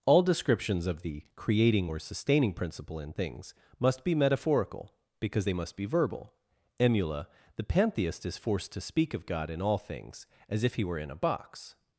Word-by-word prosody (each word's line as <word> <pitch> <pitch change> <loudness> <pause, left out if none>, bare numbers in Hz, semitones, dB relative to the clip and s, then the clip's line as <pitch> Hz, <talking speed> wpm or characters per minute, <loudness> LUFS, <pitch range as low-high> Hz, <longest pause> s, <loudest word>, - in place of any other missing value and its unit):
All 180 - +9
descriptions 115 - +2
of 85 -2 -3
the 75 -3 -7
creating 110 -5 +3
or 80 -1 -4
sustaining 140 - +2
principle 80 -2 -7
in 75 +1 -10
things 80 - -7 0.2
must 130 +1 +2
be 175 - +2
metaphorical, 145 0 +2 0.2
because 105 -1 -1
they 100 - +1
must 85 -2 -5
be 100 - -4
verbal. 160 +3 0 0.5
Emula 95 -12 +3 0.3
the 110 - -4
pantheist 165 - +1
is - - -4
forced - - -3
to - - -7
speak 160 -1 0
of - - -5
God 80 -3 -4
in 80 +2 -6
all 105 0 +2
things 105 - -12 0.2
as 105 +3 -1
if 125 - +2
he 115 - 0
were 90 -4 -3
in 75 -2 -7
a - - -10
box. - - -4
105 Hz, 185 wpm, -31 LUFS, 85-130 Hz, 0.5 s, All